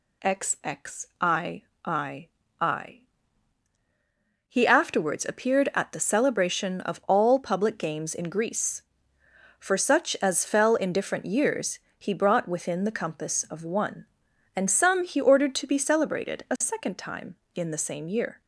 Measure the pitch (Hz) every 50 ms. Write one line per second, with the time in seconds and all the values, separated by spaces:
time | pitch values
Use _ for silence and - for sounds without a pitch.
0 | _ _ _ _ - 190 196 196 - - - _ - 156 143 - _ - - -
1 | - _ _ _ 180 175 165 160 - - 170 202 _ _ _ _ - - 165 151
2 | 143 139 139 139 170 _ _ _ _ _ _ _ 165 160 135 - - - - _
3 | _ _ _ _ _ _ _ _ _ _ _ _ _ _ _ _ _ _ _ _
4 | _ _ _ _ _ _ _ _ _ _ _ 254 240 - 226 - 220 - - 226
5 | 160 151 - - - - - - - 254 262 277 277 - - 185 - - - 160
6 | - - - 208 247 277 233 208 185 180 - - - 185 185 185 - - 165 -
7 | _ - 190 196 214 240 254 262 269 - 196 180 202 220 220 - - 156 151 156
8 | 160 160 - - 175 165 160 196 - - - - - - - - _ _ _ _
9 | _ _ _ _ _ _ _ _ - - _ _ - - 196 190 - - 269 320
10 | 320 - - - - 190 180 - - - - 214 214 226 226 - 196 185 165 190
11 | 196 - 196 160 160 175 190 269 294 185 - - - - - - _ _ _ _
12 | - - 196 165 196 202 214 247 - 180 175 170 - 190 170 180 196 214 220 -
13 | 180 165 160 - 156 143 - - - - 160 156 165 165 175 208 196 - - -
14 | - _ _ _ _ _ _ _ _ _ _ 190 190 196 - - 349 370 381 370
15 | 359 349 - 285 - - 269 262 285 277 269 - - 262 285 285 - - 302 320
16 | 302 190 175 - - - 78 - - _ 247 - - - 440 427 - 214 185 -
17 | - - 85 - - - 175 _ _ _ _ 180 170 165 151 143 - - 147 147
18 | 151 165 196 240 220 - - _ _